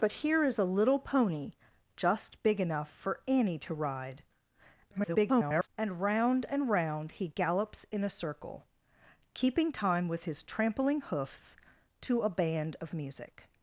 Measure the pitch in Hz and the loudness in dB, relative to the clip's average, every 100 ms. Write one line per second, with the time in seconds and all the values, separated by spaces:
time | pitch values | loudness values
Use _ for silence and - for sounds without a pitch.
0 | 208 - 302 320 294 226 185 190 214 269 | 0 0 2 4 4 2 2 4 4 4
1 | - 277 220 156 139 - _ _ _ - | 2 2 2 0 -6 -12 _ _ _ 0
2 | 175 208 - - 220 196 180 151 151 - | 2 2 -4 -2 0 2 0 -2 -4 -6
3 | 190 - - 262 214 160 - 156 147 135 | -6 -6 0 2 2 -2 -6 -4 -4 -4
4 | 131 135 _ _ _ _ - _ _ 190 | -8 -12 _ _ _ _ -20 _ _ -6
5 | 196 170 208 247 147 156 - - 214 175 | 0 2 4 4 4 0 0 -4 -4 0
6 | 202 214 240 254 247 285 262 202 160 151 | 0 2 2 2 0 -2 2 2 2 -2
7 | 156 - 175 175 165 180 214 - - 208 | -6 -6 -6 0 0 2 -2 -8 -8 -4
8 | 196 - 160 - - - - _ _ _ | -4 -4 -6 -6 -12 -12 -16 _ _ _
9 | - _ _ - 254 254 320 - 196 175 | -20 _ _ 0 2 2 0 0 0 2
10 | 175 165 - 147 - - 220 214 269 294 | 0 -2 -4 -8 -6 0 0 2 0 0
11 | - 151 135 - - - - _ _ _ | -2 -4 -4 -8 -14 -16 -20 _ _ _
12 | - 240 214 175 165 160 156 - 165 165 | -2 0 2 0 0 0 -4 -6 -8 -6
13 | 139 - - - - _ | -6 -10 -14 -16 -20 _